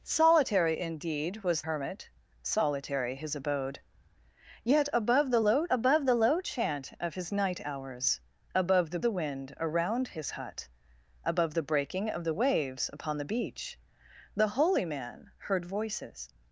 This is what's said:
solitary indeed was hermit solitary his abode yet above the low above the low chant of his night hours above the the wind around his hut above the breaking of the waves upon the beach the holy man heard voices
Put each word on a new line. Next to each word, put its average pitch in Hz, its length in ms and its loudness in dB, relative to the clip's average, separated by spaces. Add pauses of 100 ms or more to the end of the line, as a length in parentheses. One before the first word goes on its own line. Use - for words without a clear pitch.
solitary 226 760 4
indeed 165 640 -4
was 170 180 0
hermit 160 500 -6 (320)
solitary 139 760 0
his 143 180 -8
abode 139 460 -4 (800)
yet 285 300 2
above 247 380 4
the 240 100 4
low 226 320 4
above 269 360 4
the 254 100 4
low 240 280 4
chant 156 580 -2
of 170 140 -2
his 180 180 -6
night 196 300 0
hours 135 580 -4 (340)
above 180 360 2
the 170 120 -2
the 233 80 2
wind 139 500 -4
around 170 500 0
his 156 200 -6
hut - 380 -10 (580)
above 165 300 0
the 160 80 2
breaking 156 480 0
of 175 120 -4
the 160 120 0
waves 165 580 0
upon 156 240 -4
the 147 80 -4
beach 196 540 -6 (560)
the 208 140 2
holy 269 360 2
man 139 520 -8
heard 180 280 -2
voices 196 640 -6 (220)